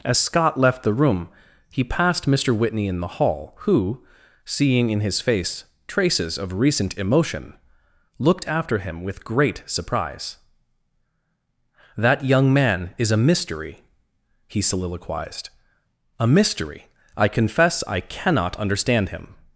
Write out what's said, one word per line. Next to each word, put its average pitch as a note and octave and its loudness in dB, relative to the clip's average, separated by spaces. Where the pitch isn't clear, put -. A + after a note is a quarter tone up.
As B2+ 0
Scott D#3+ 2
left B2+ 2
the G#2+ 2
room, A2 2
he - -2
passed - 0
Mister C3+ 2
Whitney G#2+ 0
in F2+ -2
the F2 -8
hall, D#2 -2
who, B2 0
seeing B2 2
in G#2 0
his G#2 -2
face - -2
traces E3 -2
of F#2 -6
recent G#2 0
emotion, G2 0
looked D#3 0
after D#3 -2
him F2 -8
with G2 -8
great A#2+ 0
surprise. - -6
"That C3 2
young C3+ 4
man G2 0
is A2 0
a A2 4
mystery!" E2+ 0
he G#2 -2
soliloquized. F2 -6
"A A#2 0
mystery! A#2 0
I G#2 2
confess B2 2
I G2 -2
cannot F#2 -2
understand G#2 0
him." E2+ -14